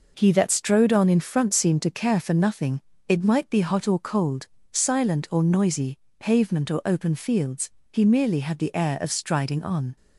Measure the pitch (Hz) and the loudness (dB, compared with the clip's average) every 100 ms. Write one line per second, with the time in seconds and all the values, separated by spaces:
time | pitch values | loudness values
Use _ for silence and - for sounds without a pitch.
0 | _ - 202 175 - - - 208 226 220 | _ 2 4 4 0 -2 0 2 4 4
1 | 185 175 - 254 226 - 175 156 170 - | 4 2 0 -2 0 0 0 0 -2 -4
2 | 233 202 - 165 202 - 139 135 _ - | -2 -2 0 0 0 -2 -4 -4 _ -20
3 | - 185 196 254 302 220 165 190 208 185 | -2 0 2 2 0 -2 0 -2 0 -2
4 | - 220 160 135 - - _ - - 262 | -2 -2 -2 -4 -10 -20 _ -4 -2 0
5 | 240 151 - 165 165 185 196 143 135 139 | 0 -2 -2 0 2 2 0 0 -6 -8
6 | _ _ - 233 214 160 143 156 - 170 | _ _ 0 2 2 -2 -2 -4 -2 -2
7 | 170 151 - 226 139 135 - - _ - | -2 -4 -2 -2 -2 -6 -10 -12 _ 2
8 | 208 247 269 156 139 156 156 - 160 139 | 4 4 2 -2 -2 -4 -4 -2 -2 -2
9 | 147 - - 151 139 147 - 175 127 127 | -4 -6 -4 -4 -2 -4 -4 -4 -4 -10
10 | _ | _